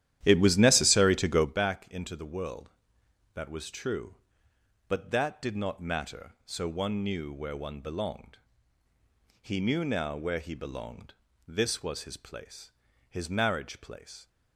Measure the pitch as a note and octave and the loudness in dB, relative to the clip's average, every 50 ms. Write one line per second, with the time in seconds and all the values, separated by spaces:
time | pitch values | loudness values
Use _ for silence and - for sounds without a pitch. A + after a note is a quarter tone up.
0 | _ _ _ _ - G2 G2+ F2 F#2+ G2 F2 G2 A2 C3 - - D2+ - - G#2+ | _ _ _ _ 6 6 8 8 8 6 8 8 8 8 8 6 6 6 6 8
1 | G2 F#2+ F#2 - - E2+ D#2 E2 D#2 D2 - G2+ G2+ G2 F#2 - - - - F#2 | 8 6 6 4 2 2 4 4 4 4 0 -2 -2 -2 -4 -6 -12 -14 -12 -10
2 | F2+ - F2+ D2+ D#2+ D2 D#2+ F#2 F#2 D2 A#1 - - - _ _ _ _ _ _ | -10 -10 -10 -12 -12 -10 -8 -8 -6 -8 -8 -12 -16 -20 _ _ _ _ _ _
3 | _ _ _ _ _ _ _ E2+ D#2 C2+ D#2 D#2+ D2+ - - - - C3+ A2+ D2+ | _ _ _ _ _ _ _ -10 -8 -6 -8 -8 -8 -10 -12 -6 -4 -4 -4 -4
4 | A1+ - - _ _ _ _ _ _ _ _ _ _ _ _ _ _ _ G2 F#2 | -6 -10 -18 _ _ _ _ _ _ _ _ _ _ _ _ _ _ _ -4 -4
5 | - - - A#2+ C#3+ D3+ - _ - B2 G#2 G2+ G2+ F#2+ - - F2 E2+ E2+ D#2 | -2 0 0 0 0 0 -4 _ -6 -4 -2 -2 -2 -2 -4 -4 -4 -4 -2 -4
6 | D2 - - - - - - _ _ - - - F2+ E2 E2 F2 G2 G#2 G#2 G2+ | -4 -6 -12 -14 -16 -18 -20 _ _ -12 -6 -4 -4 -4 -2 -2 -2 -2 -2 -2
7 | G2+ G2+ G2 E2+ D2+ C#2+ C#2+ C#2 D2+ D2 C#2+ C#2+ D2 D2 D2 C#2+ C2+ D2+ D#2 F#2 | -2 -2 -4 -4 -6 -8 -8 -8 -6 -6 -6 -6 -8 -8 -10 -8 -8 -8 -6 -4
8 | G#2+ F2+ - - - G#1+ - _ _ _ _ _ _ _ _ _ _ _ _ _ | -4 -6 -6 -10 -16 -20 -20 _ _ _ _ _ _ _ _ _ _ _ _ _
9 | _ _ _ _ _ _ _ _ _ - G2+ F#2+ F#2 A2+ C#3+ E3+ E3+ D3 A2+ F2 | _ _ _ _ _ _ _ _ _ -4 -2 0 2 2 2 0 0 0 -2 -2
10 | D#2 D2 D2 D2+ D2+ F2 E2+ E2 D#2+ E2+ D#2+ C2 D2+ C#2+ B1+ B1+ A#1 A1+ A#1 - | -2 -4 -4 -4 -4 -2 -2 -2 -4 -6 -8 -8 -8 -8 -8 -8 -10 -10 -12 -16
11 | - - - _ _ _ _ _ _ - D#2+ F#2+ A#2 A3+ - - - E2 D2 - | -18 -20 -20 _ _ _ _ _ _ -6 -2 0 0 0 -2 -6 -6 -6 -6 -6
12 | - - - - - - - A#1+ - - - - - _ _ _ _ _ _ _ | -10 -14 -16 -16 -16 -16 -14 -16 -14 -16 -20 -20 -20 _ _ _ _ _ _ _
13 | _ _ - F#2 E2+ D#2+ F#2 G#2+ A2+ A2+ F#2+ D#2 C2+ - - - - - - - | _ _ -8 -8 -6 -2 0 0 2 2 0 -2 -6 -10 -16 -16 -16 -18 -18 -18
14 | - - - - - _ _ _ _ _ _ | -16 -20 -20 -20 -20 _ _ _ _ _ _